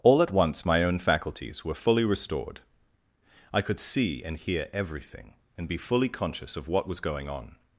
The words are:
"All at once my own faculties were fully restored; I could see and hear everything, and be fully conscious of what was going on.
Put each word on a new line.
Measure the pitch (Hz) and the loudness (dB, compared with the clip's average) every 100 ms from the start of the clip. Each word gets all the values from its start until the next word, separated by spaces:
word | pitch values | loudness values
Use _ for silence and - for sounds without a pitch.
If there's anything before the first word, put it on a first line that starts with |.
"All | 117 143 | 8 6
at | 175 | 4
once | 95 82 - | 4 4 2
my | 90 82 | 2 2
own | 87 90 | 2 2
faculties | - 78 78 - 62 - | 2 0 0 -8 -10 -8
were | 80 | -8
fully | 76 - 117 113 | -2 2 2 2
restored; | 98 - 76 55 - _ _ _ _ _ _ _ _ _ | 0 -2 -4 -6 -14 _ _ _ _ _ _ _ _ _
I | 101 | -2
could | 101 - | 0 0
see | - 139 110 65 | 2 2 2 -2
and | 82 78 | -6 -6
hear | - 85 73 | -2 -2 -2
everything, | 101 92 76 - - - _ _ - | -4 -4 -8 -12 -18 -20 _ _ -10
and | 82 | -6
be | 87 | -6
fully | - 123 131 | 0 0 0
conscious | - 90 - - - | -2 -4 -4 -8 -8
of | 76 | -2
what | 92 92 | -2 0
was | 87 | -6
going | 82 71 69 | -4 -6 -6
on. | 69 57 - _ | -10 -12 -20 _